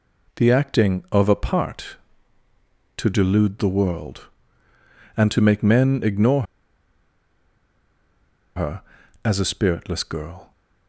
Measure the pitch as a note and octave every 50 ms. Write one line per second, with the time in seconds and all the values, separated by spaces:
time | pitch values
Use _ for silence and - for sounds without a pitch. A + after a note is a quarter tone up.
0 | _ _ _ _ _ _ _ - A#2 A#2 B2 C3+ C#3+ - - B2 G#2+ G2 F#2 F#2
1 | - _ - G2+ G2+ G#2 G2+ - - - - F3+ - - - - - - - _
2 | _ _ _ _ _ _ _ _ _ _ _ _ _ _ _ _ _ _ _ -
3 | - G#2+ F#2+ G#2 F#2+ F#2 G2 G#2+ G#2+ G2+ G2+ - A2 F#2+ F#2 G2 G2 F#2 E2+ D#2
4 | D#2 C#2 - - - - _ _ _ _ _ _ _ _ _ _ _ _ _ _
5 | - - _ - G#2+ G#2+ - - G#2+ G#2+ G#2 - - G#2 A2+ B2 C3 C3+ C3+ C3+
6 | - A2 G2+ G#2 G#2+ A#2+ C#3 C#3+ A#2+ - _ _ _ _ _ _ _ _ _ _
7 | _ _ _ _ _ _ _ _ _ _ _ _ _ _ _ _ _ _ _ _
8 | _ _ _ _ _ _ _ _ _ _ _ F#2 E2+ D2 D#2+ G2+ - _ - _
9 | _ _ _ _ _ A2 G2+ F#2+ F#2+ - - _ G#2+ F#2 E2+ - - - F2 -
10 | - _ - D#2 D2+ D#2+ F2+ F#2+ - _ _ _ _ _ _ _ _